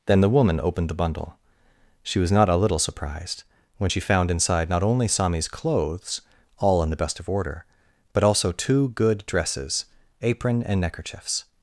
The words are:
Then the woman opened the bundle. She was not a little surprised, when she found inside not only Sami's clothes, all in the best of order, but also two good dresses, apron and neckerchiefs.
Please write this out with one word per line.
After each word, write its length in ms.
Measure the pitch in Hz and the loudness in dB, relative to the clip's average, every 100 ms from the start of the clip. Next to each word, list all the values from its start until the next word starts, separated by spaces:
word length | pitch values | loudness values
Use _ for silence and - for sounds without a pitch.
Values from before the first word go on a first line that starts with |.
Then 160 | - 98 | 4 4
the 80 | 98 | 6
woman 300 | 135 113 80 | 4 4 2
opened 300 | 82 87 82 | 0 -2 -4
the 60 | |
bundle. 420 | 80 85 78 78 - _ _ _ _ _ _ | -2 -2 -2 -10 -14 _ _ _ _ _ _
She 160 | - 101 | -4 0
was 120 | 85 | 4
not 180 | 101 101 | 4 6
a 60 | |
little 240 | 87 104 78 | 4 2 0
surprised, 640 | - - 71 76 90 - - _ _ _ | -2 -6 -10 -10 -12 -14 -16 _ _ _
when 120 | 95 | -2
she 100 | - | -2
found 320 | - 95 87 | 2 2 2
inside 380 | 85 - 87 82 | 0 0 0 0
not 140 | 87 | 0
only 240 | 101 123 113 | 2 2 0
Sami's 400 | - 90 85 - | 0 0 -2 -6
clothes, 720 | - 160 135 76 87 - - _ _ _ _ | -6 -2 0 -2 -6 -10 -12 _ _ _ _
all 240 | 101 92 | 2 2
in 60 | 80 | 2
the 80 | 78 | -2
best 220 | 78 - | -4 -6
of 100 | 82 | -4
order, 360 | 98 82 82 - _ _ _ _ | -4 -4 -8 -16 _ _ _ _
but 100 | 104 | 2
also 280 | 104 104 95 | 2 2 -2
two 380 | 85 - 135 135 | -4 0 2 0
good 360 | 110 110 104 | 2 0 0
dresses, 600 | - 90 82 - 67 - - _ _ _ | -2 -2 -2 -6 -6 -8 -8 _ _ _
apron 420 | 117 117 123 120 | -4 -2 0 0
and 180 | 113 98 | 0 0
neckerchiefs. 640 | 87 - - - - - - _ | -2 -6 -14 -14 -8 -8 -10 _